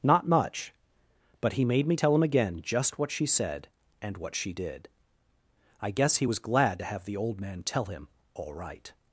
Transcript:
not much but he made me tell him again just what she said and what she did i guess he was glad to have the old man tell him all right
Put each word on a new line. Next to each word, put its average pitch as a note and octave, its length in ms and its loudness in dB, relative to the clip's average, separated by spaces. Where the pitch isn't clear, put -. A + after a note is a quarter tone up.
not D#3+ 240 4
much - 460 2
but A#2 120 2
he C3 120 2
made B2+ 220 2
me E3+ 100 2
tell D3+ 180 4
him D#3 100 6
again A2+ 380 2
just - 380 -2
what C#3+ 120 -2
she - 140 -2
said D#2 440 -2
and G2+ 160 -8
what E2 180 -10
she - 180 -6
did D#2+ 360 -8
i G#2+ 100 -4
guess C3 260 2
he C3+ 100 2
was A#2 140 0
glad A2 420 2
to F#2+ 60 -8
have G2 200 -6
the G#2 120 -6
old G#2 240 -4
man G2 220 -8
tell A#2+ 240 -2
him D#2 220 -12
all D2 200 -8
right D2 380 -12